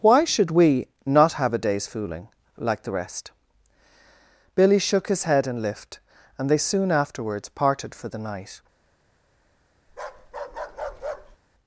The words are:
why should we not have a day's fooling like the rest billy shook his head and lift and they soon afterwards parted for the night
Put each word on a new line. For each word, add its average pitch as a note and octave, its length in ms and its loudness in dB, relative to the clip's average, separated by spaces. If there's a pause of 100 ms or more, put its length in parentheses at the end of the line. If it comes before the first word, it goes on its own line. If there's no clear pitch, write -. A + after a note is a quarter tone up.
why B3+ 240 6
should F#3+ 240 0
we D#3+ 380 4 (180)
not D3+ 280 4
have B2 200 -2
a A2+ 60 -2
day's G2+ 260 -2
fooling F#2 440 -10 (280)
like A2+ 260 -4
the A2+ 80 -8
rest - 380 -8 (1300)
billy G3 240 4
shook - 300 -2
his F#3+ 160 -2
head C#3+ 200 2
and B2 160 -6
lift - 380 -8 (400)
and C3+ 100 -4
they D3+ 80 4
soon F#3+ 340 -2
afterwards A#2+ 580 -4
parted C#3 440 -2
for - 160 -14
the A#2 80 -12
night G#2 440 -12 (3000)